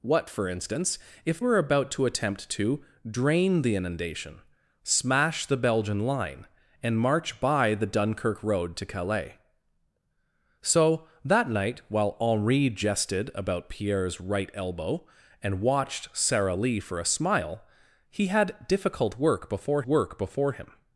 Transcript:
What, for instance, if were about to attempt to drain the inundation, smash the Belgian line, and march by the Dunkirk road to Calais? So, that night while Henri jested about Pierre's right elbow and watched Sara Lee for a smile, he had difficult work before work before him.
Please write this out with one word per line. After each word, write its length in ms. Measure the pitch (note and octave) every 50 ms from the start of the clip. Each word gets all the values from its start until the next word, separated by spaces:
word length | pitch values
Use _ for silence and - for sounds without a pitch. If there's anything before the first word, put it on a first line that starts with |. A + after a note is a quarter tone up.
What, 280 | - A2+ C3+ - - -
for 200 | - - G2 F#2
instance, 480 | F2+ F2+ - - G#2+ C#3+ F#3 - - - - - - - _
if 160 | D#3+ E3 -
were 200 | A#3+ B3 A#3 G3+
about 320 | D#3+ C#3 D3 C#3+ C3 -
to 140 | - - C3+
attempt 420 | A#2+ - - - G#2 G2+ - - -
to 340 | - - G2+ A2 C#3+ D3 - _ _ _ _ A2+
drain 540 | G#2+ A#2+ B2+ C#3+ D#3 F3 F#3 F#3+ F#3 E3+
the 140 | B2+ A#2+ G#2
inundation, 640 | F#2+ F2+ F2 E2+ E2 F2 E2+ D2+ - - D#2 - - _ _ _ _ _ _ _ _
smash 640 | _ - - - - B2 C3 C3+ D3 E3 D#3 - -
the 120 | - C#3 B2+
Belgian 420 | A#2 A#2+ A2+ A2+ G#2 G#2 G#2 G2+
line, 460 | G#2+ B2+ C#3 C3 G2 D#2 C2+ B1+ - - _ _ _ _ _ _
and 180 | - A#2 A2+ A2+
march 400 | A#2 B2+ D3 E3+ E3 - - -
by 340 | - C3 D3+ C#3+ B2 G#2+ G#2+
the 120 | G2+ A2
Dunkirk 560 | G2+ - A2 G#2 A2 A2 - - A#2 G2+ -
road 340 | - G#2+ G#2 F#2 F2 F2 E2
to 100 | - G2
Calais? 520 | - - F#2+ F2+ F#2 G#2+ G2 - - - _ _ _ _ _ _ _ _ _ _ _ _ _ _ _ _ _ _ _ _ _ _ _ _ _
So, 480 | - - - E3+ D#3+ D#3+ E3 D#3+ - _ _ _ -
that 240 | C3+ F#3+ A#3 A#3 C3
night 320 | A2+ G2+ G2 A2 B2+ - _ _
while 280 | G#2 G#2+ G#2 G2+ - -
Henri 500 | A#2 A#2 A2+ G#2+ G#2 A2+ C3 C#3+ C#3 C3
jested 600 | G#2+ - G2+ G#2 G2+ - - - G2 F#2 - F2 -
about 340 | - F#2+ G2 F2+ F2+ - -
Pierre's 520 | - - G#2 G2+ G2+ F#2+ F#2 F2+ F2 -
right 300 | F2 F#2 G2+ G2+ F#2+ - -
elbow 500 | G2+ F#2 F#2 F2 E2+ D#2 F2+ C#3 F3+ - _ _ - - _ _ _
and 180 | - G2+ G2 F#2
watched 560 | G#2 B2 C3+ C#3 C3+ - - - - - -
Sara 380 | - - - C3+ G#2+ G2 F#2+ F2+
Lee 240 | F#2 A2+ B2+ A#2+ G2+
for 220 | - - F#2 E2+
a 40 | E2+
smile, 600 | - - - D#3 F#3 G#3 D#3+ F2 D#2 - A2+ - _ _ _ _ _ _ _ _ _
he 200 | - - G3+ F3+
had 380 | G3 A3 G3+ F#3 - - - -
difficult 500 | F#3 G3 - E3 - - B2 G#2 G2+ A2+
work 300 | C#3+ D#3+ A#2 F2+ - -
before 340 | G#2 F#2+ - - D3 D3 B2
work 300 | A#2 D3+ D3 G2+ - -
before 360 | - G2 - - - C#3 C#3
him. 220 | C3 - - - - _ _ _ _